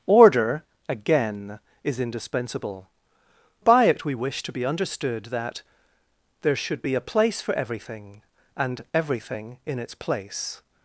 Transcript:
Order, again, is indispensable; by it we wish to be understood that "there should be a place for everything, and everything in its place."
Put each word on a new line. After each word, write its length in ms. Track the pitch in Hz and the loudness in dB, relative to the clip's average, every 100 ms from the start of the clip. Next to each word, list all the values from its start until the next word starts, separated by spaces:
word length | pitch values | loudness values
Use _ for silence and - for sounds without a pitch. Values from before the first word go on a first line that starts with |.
Order, 600 | - 214 220 131 113 147 _ _ - | 6 10 10 8 0 -4 _ _ -8
again, 680 | 120 107 156 110 104 101 107 _ _ | -6 2 2 2 -4 -10 -14 _ _
is 160 | 147 123 | -6 -4
indispensable; 880 | 120 113 - 131 123 - 110 95 95 _ _ _ _ _ _ _ | -4 -6 -6 -6 -6 -8 -8 -10 -16 _ _ _ _ _ _ _
by 260 | - 247 | 4 6
it 200 | 220 151 | 6 2
we 100 | 156 | -4
wish 280 | 123 131 - | -4 -4 -6
to 100 | - | -8
be 120 | 127 | -4
understood 600 | 123 160 98 - 139 113 110 | -4 -2 -6 -4 -4 -4 -6
that 360 | 120 117 - _ _ _ _ _ _ _ _ | -6 -6 -10 _ _ _ _ _ _ _ _
"there 140 | 156 | -2
should 280 | 131 - 147 | -2 -4 -6
be 140 | 143 | -2
a 60 | 127 | -2
place 400 | - 220 226 - | 0 0 2 0
for 140 | - | -4
everything, 680 | 160 120 113 - 113 101 104 _ _ _ - | -4 -4 -8 -10 -14 -16 -20 _ _ _ -6
and 260 | 131 123 - | -4 -4 -4
everything 680 | 160 151 120 - 110 110 127 | -4 -2 -4 -4 -10 -10 -12
in 140 | - 131 | -8 -8
its 160 | 120 | -8
place." 680 | - - 120 98 - - - _ _ | -10 -6 -6 -6 -10 -10 -14 _ _